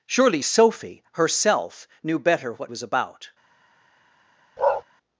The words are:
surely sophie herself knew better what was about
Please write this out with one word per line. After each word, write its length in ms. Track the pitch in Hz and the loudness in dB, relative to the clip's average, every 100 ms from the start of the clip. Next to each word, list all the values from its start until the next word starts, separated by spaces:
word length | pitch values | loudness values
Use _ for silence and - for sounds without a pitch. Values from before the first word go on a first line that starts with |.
surely 360 | _ - 262 160 | _ 2 2 2
sophie 640 | - - 226 - 95 90 _ | 0 4 4 4 -16 -18 _
herself 760 | - 160 - 214 156 87 - - _ | -2 0 2 0 0 -4 -14 -20 _
knew 180 | 156 160 | -6 -2
better 340 | 127 165 131 | 0 0 -4
what 180 | 107 135 | -10 -12
was 160 | 117 | -12
about 480 | 117 131 98 - - _ _ _ _ _ _ _ _ _ _ _ _ - 539 - - _ _ | -4 -4 -4 -12 -20 _ _ _ _ _ _ _ _ _ _ _ _ -2 0 0 -8 _ _